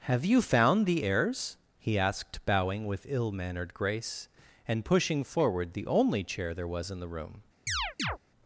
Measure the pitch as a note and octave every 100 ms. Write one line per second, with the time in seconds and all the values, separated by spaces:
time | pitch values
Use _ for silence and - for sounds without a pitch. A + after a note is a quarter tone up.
0 | - B2 E3+ B3+ - B2 A#2 G3 F#3+ E3+
1 | G#2 G2 F#3 B3+ - - _ _ - G#2
2 | F#2+ - - - - G2 F#2 G2+ G#2+ G2
3 | - C3+ A2+ G2 F2+ F2 F2 - G2 G#2+
4 | - - - _ - - - A2+ - F#3
5 | - D3 B2+ - C#3 F2+ F2 G2+ - E3
6 | C4 A#2+ F2 - E2+ E2+ F2 F2 F2 F2+
7 | F2 E2 D#2 F#2+ - _ - - G#5 C#5
8 | G3+ - _ _